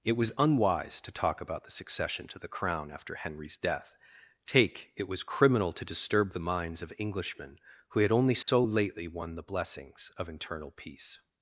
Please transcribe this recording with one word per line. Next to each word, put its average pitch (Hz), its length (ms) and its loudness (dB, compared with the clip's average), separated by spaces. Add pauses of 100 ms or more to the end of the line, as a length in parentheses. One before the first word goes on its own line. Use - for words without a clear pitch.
It 113 100 2
was 117 240 2
unwise 107 640 2
to - 100 -10
talk - 300 0
about - 220 -6
the - 80 -14
succession - 580 -4
to - 100 -12
the - 80 -12
Crown 80 440 -2
after 73 240 -10
Henry's 76 420 -8
death; - 380 -2 (520)
take - 480 4
it 98 120 -4
was 95 140 -4
criminal 113 520 4
to - 120 -8
disturb 98 460 0
the 92 80 -6
minds 85 420 -2
of 82 160 -10
Englishmen 92 640 -6 (300)
who - 100 0
had 104 120 6
only 127 220 6
so 123 300 4
lately 104 480 0
won 82 280 -8
the 82 60 -8
blessings 82 760 -6
of 87 120 -6
internal 78 420 -8
peace. - 500 -12 (220)